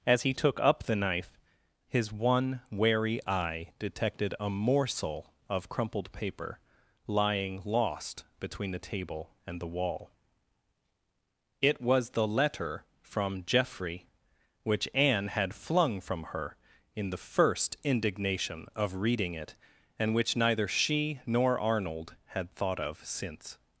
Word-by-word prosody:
As 125 0 +6
he 135 - +3
took 145 0 +2
up - - +5
the 110 - +1
knife, 95 -3 -1 0.5
his 115 -3 0
one 125 +4 +2
wary 110 +2 +3
eye 85 -4 -2
detected 100 -2 -2
a 105 0 -2
morsel 125 +7 0 0.2
of 95 -2 -3
crumpled 105 -5 -3
paper, 100 -1 -7 0.5
lying 100 -2 +1
lost 115 +2 -1 0.2
between 100 -2 -5
the 90 - -5
table 90 -6 -7
and 85 0 -8
the 85 - -5
wall. 90 +2 -4 1.5
It 140 -1 +5
was 125 0 +3
the 110 -1 +2
letter 140 +8 0 0.2
from 95 -2 -3
Geoffrey, 90 -7 +1 0.6
which 105 -1 +1
Anne 130 -8 +5
had 100 -2 0
flung 160 - +2
from 90 -3 -5
her, - - -6 0.4
in 105 -3 -3
the 90 - -4
first - - +3
indignation 100 - 0
of 105 -3 -1
reading 100 -2 +1
it 80 -2 -9 0.4
and 110 0 +1
which 115 0 +3
neither 115 -3 +3
she 150 +8 +2
nor 125 +1 +3
Arnold 95 -8 -1
had 95 -1 -5
thought 95 -2 -1
of - - -6
since. - - -7
105 Hz, 135 wpm, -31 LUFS, 95-120 Hz, 1.5 s, As